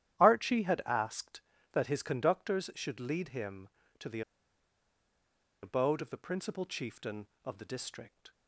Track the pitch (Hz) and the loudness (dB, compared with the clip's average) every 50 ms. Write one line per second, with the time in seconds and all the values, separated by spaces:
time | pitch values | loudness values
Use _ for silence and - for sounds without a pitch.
0 | _ _ _ _ 175 214 233 226 - - 254 233 202 170 180 - - - 120 113 | _ _ _ _ 10 10 10 8 2 0 0 0 2 2 0 0 2 0 0 0
1 | 110 113 - - - - - - _ _ _ _ _ _ - 156 127 - 143 131 | 0 -2 -4 -12 -12 -14 -20 -20 _ _ _ _ _ _ 0 0 2 2 0 -2
2 | - - 147 123 113 160 185 - _ - 196 190 - - - - - 156 120 107 | -2 -4 -2 4 4 4 4 4 _ -2 -2 -2 -4 -6 -10 -8 -8 -8 -6 -6
3 | 120 123 156 175 185 139 117 131 104 101 98 95 95 95 _ _ _ _ _ _ | -4 -4 -2 -4 -4 -4 -4 -4 -4 -4 -6 -10 -16 -18 _ _ _ _ _ _
4 | - 131 107 113 110 _ _ _ _ _ _ _ _ _ _ _ _ _ _ _ | -12 -8 -6 -6 -6 _ _ _ _ _ _ _ _ _ _ _ _ _ _ _
5 | _ _ _ _ _ _ _ _ _ _ _ _ - 98 - 127 127 139 151 - | _ _ _ _ _ _ _ _ _ _ _ _ -16 -4 0 2 2 2 2 0
6 | - - - - - - 180 190 - - 180 190 185 - - - 139 110 - - | -4 -8 -10 -12 -6 -6 -6 -4 -4 -6 -6 -6 -6 -6 -6 -6 -6 -6 -8 -8
7 | - 113 104 104 101 _ _ _ _ 131 113 - 113 - 127 123 - - - - | -8 -8 -8 -8 -12 _ _ _ _ -10 -10 -10 -10 -8 -8 -8 -8 -10 -12 -12
8 | 120 - _ _ _ - _ _ _ | -16 -16 _ _ _ -20 _ _ _